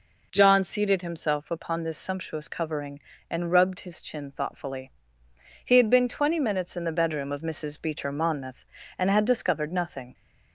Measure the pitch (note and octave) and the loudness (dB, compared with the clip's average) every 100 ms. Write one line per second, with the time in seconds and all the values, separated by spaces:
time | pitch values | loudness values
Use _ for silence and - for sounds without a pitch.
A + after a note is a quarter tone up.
0 | _ _ _ G3 G3 G3 F#3+ - G3+ F#3+ | _ _ _ 6 6 6 2 -2 0 0
1 | F3+ E3+ D#3 D3 - E3+ - E3+ E3 D#3+ | 0 -4 -2 -2 -2 -8 -4 -4 -2 -4
2 | - F#3+ - D#3 - - D#3+ D3+ C#3+ C#3+ | -4 -4 -6 -8 -8 -6 -4 -2 -6 -10
3 | - - _ E3+ E3+ F3+ F#3 F#3 F3+ E3+ | -18 -20 _ -4 4 4 4 0 -10 -10
4 | - D3+ C#3 - C#3 - C#3 C3+ C3 _ | -8 -8 -8 -4 -6 -4 -8 -8 -10 _
5 | _ _ - - - - - B3 A3 B3 | _ _ -20 -20 -20 -20 4 6 6 4
6 | B3 - D4 E4+ B3 F#3+ F3 F3+ E3+ D#3+ | 4 0 0 2 0 0 -2 -4 -2 0
7 | E3 D3+ C#3 C#3+ D#3+ D#3 D3 D3+ E3 D3 | 0 0 -4 -4 -2 -2 -4 -4 -6 -4
8 | C#3+ C#3+ E3 D3 C3 - - - - - | -6 -2 0 -2 -6 -12 -20 -20 -18 -2
9 | F#3+ G3+ G#3+ B3 - D#3 D3+ F3+ F3 C3+ | 2 2 2 2 2 -2 -2 -2 -4 -8
10 | B2 - _ _ _ | -12 -16 _ _ _